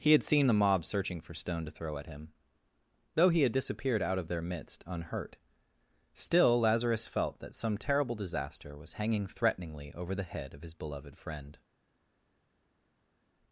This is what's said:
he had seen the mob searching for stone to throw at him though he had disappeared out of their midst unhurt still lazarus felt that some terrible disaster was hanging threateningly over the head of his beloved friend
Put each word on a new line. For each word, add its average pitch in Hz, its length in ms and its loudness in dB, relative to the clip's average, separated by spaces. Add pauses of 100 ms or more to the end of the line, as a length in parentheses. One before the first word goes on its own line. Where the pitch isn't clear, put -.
he 147 120 6
had 139 100 6
seen 143 240 4
the 120 60 6
mob 98 300 4
searching 92 380 -2
for - 140 -12
stone 85 300 -2
to 76 40 -6
throw 76 300 -6
at 71 80 -10
him 76 260 -10 (800)
though 175 160 6
he 165 140 4
had 123 80 4
disappeared 120 500 0
out 92 160 2
of 85 120 -2
their 85 120 0
midst 87 460 -6
unhurt 90 500 -6 (760)
still 127 480 4
lazarus 113 460 2
felt 80 340 -2
that - 140 -10
some 107 240 0
terrible 139 380 0
disaster 76 600 -4
was 73 180 -10
hanging 107 340 0
threateningly 80 680 -2
over 90 220 -4
the 92 80 -2
head 69 300 -6
of 71 80 -12
his 82 120 -10
beloved 73 440 -8
friend 73 400 -10 (1900)